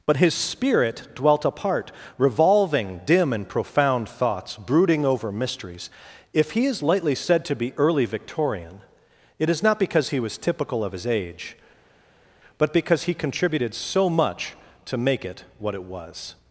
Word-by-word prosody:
But 150 Hz, -, +3 dB
his 175 Hz, -4 st, +5 dB
spirit 230 Hz, -, 0 dB
dwelt 150 Hz, +3 st, +3 dB
apart, -, -, -2 dB, 0.3 s
revolving 140 Hz, -, +3 dB
dim 165 Hz, -3 st, +4 dB
and 100 Hz, -4 st, -5 dB
profound 130 Hz, -1 st, 0 dB
thoughts, -, -, -3 dB
brooding 155 Hz, -, +3 dB
over 125 Hz, -5 st, 0 dB
mysteries; 110 Hz, -6 st, -6 dB, 0.4 s
if 155 Hz, 0 st, +2 dB
he 235 Hz, +4 st, +1 dB
is 260 Hz, -, -2 dB
lightly 165 Hz, -1 st, +2 dB
said 165 Hz, +4 st, +1 dB
to 145 Hz, -, -2 dB
be 120 Hz, +2 st, -4 dB
Early 145 Hz, -3 st, +3 dB
Victorian, 105 Hz, -, -5 dB, 0.6 s
it 155 Hz, +1 st, 0 dB
is 170 Hz, -2 st, 0 dB
not 215 Hz, -1 st, +3 dB
because 165 Hz, -7 st, +1 dB
he 140 Hz, -, -1 dB
was 110 Hz, -3 st, -5 dB
typical 145 Hz, -9 st, -2 dB
of 100 Hz, -1 st, -6 dB
his 90 Hz, +4 st, -8 dB
age, 95 Hz, -8 st, -4 dB, 1.0 s
but 150 Hz, 0 st, +1 dB
because 170 Hz, -1 st, +2 dB
he 175 Hz, +1 st, -1 dB
contributed 155 Hz, -6 st, -1 dB
so 185 Hz, +11 st, +1 dB
much 160 Hz, -, -1 dB, 0.3 s
to 130 Hz, -, -5 dB
make 130 Hz, +2 st, 0 dB
it 90 Hz, 0 st, -11 dB
what 105 Hz, -1 st, -4 dB
it 95 Hz, -, -9 dB
was. 90 Hz, -3 st, -12 dB
140 Hz, 160 wpm, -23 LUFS, 110-165 Hz, 1.0 s, his